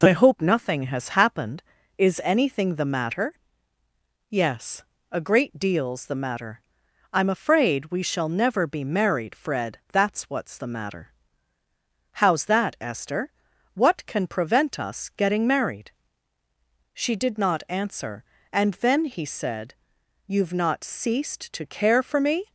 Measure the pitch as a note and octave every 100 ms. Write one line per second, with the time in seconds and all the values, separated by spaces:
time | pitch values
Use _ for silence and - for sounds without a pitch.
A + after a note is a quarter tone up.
0 | F3+ E3+ B3+ - D#3+ A3+ - D3+ C3 C3
1 | - F#3+ G#3+ - A2+ D3+ _ _ _ -
2 | F#3+ E3+ D#3+ G#3 C4+ - F#3+ D3+ C#3 C3+
3 | A#2 E3+ B3 _ _ _ _ _ _ _
4 | _ _ _ G#3 D#3+ A#2+ - - _ _
5 | _ F3+ D#3+ G#3+ G3 C#3+ F#3+ E3+ B2+ B2+
6 | - C3+ C3+ A#2 A#2 A2 _ _ _ _
7 | _ F#3+ F#3+ F#3+ - D#4+ A3+ C#3 D3+ F3+
8 | F#3 - D#3+ F3 B3 G#3+ D#3+ D3+ C3+ F3+
9 | G#3+ C#3+ A2 - - C3+ A#2 - _ F#3+
10 | G#3 - - C#3 - - B2 A#2 G#2 E2+
11 | - _ _ _ _ _ _ _ _ _
12 | _ - G3+ D#3+ - A3 G3 - A#2+ A#2
13 | - D3 C#4 _ _ _ _ F#3 C4+ -
14 | - G#3+ F#3 - D#3+ A#3+ D4+ - G2+ -
15 | - - G3 G#3 A3+ C#4 G#3 G#2 - _
16 | _ _ _ _ _ _ _ _ _ -
17 | - G#3 B3+ G#3+ F#3+ D#3+ - F#3 G3+ -
18 | A#2 G#2 _ _ _ G3 G#3 F3+ B3 C#4+
19 | D#4+ F3+ D3 - C3+ A2 A#2 - _ _
20 | _ _ - G3 F3 F3+ E3+ - - -
21 | A#3+ A#3+ D4 - - - D3+ - G#3 A#3+
22 | - C#4+ C#4+ E4 G#4